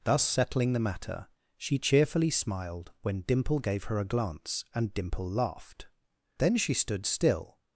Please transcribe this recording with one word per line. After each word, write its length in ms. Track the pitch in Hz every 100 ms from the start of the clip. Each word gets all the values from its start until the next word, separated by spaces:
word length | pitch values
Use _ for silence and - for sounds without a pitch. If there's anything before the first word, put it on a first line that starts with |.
Thus 200 | 101 139
settling 500 | - - 123 131 123
the 60 | 120
matter, 480 | 113 87 - 87 - _ _ _
she 200 | - 139
cheerfully 540 | - 139 151 170 160
smiled 600 | - - 95 90 87 87 _
when 200 | 107 98
Dimple 380 | 90 127 127 147
gave 260 | 107 101
her 140 | - 107
a 60 |
glance, 600 | 98 120 104 76 - - -
and 200 | 117 113
Dimple 360 | 101 90 - 92
laughed. 580 | 104 113 - - - - _ _ _ _ -
Then 180 | 156 240
she 160 | -
stood 320 | - - 101
still. 540 | - - 160 85 - _ _